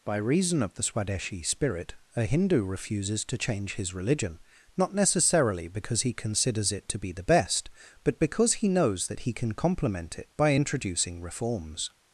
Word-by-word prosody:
By 105 -1 -3
reason 160 - +2
of - - -6
the - - -11
Swadeshi 100 -5 -3
spirit, - - -1 0.2
a 115 - 0
Hindu 170 - +3
refuses 100 +2 -3
to 125 - -5
change 100 -4 -3
his 95 -3 -4
religion, 95 - -2 0.4
not 185 +1 0
necessarily 160 - +5
because 105 +5 -1
he 125 - -1
considers 110 -1 +1
it 100 - -8
to - - -1
be 100 -3 -8
the 95 - -11
best, 90 - +3 0.3
but - - +1
because 220 +9 +4
he 215 - 0
knows 165 - +2
that 105 - -10
he 120 - -3
can 115 0 -4
complement 105 - -2
it - - -12
by 150 -1 +4
introducing 100 -11 0
reforms. 85 -3 -5
110 Hz, 175 wpm, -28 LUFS, 95-145 Hz, 0.4 s, necessarily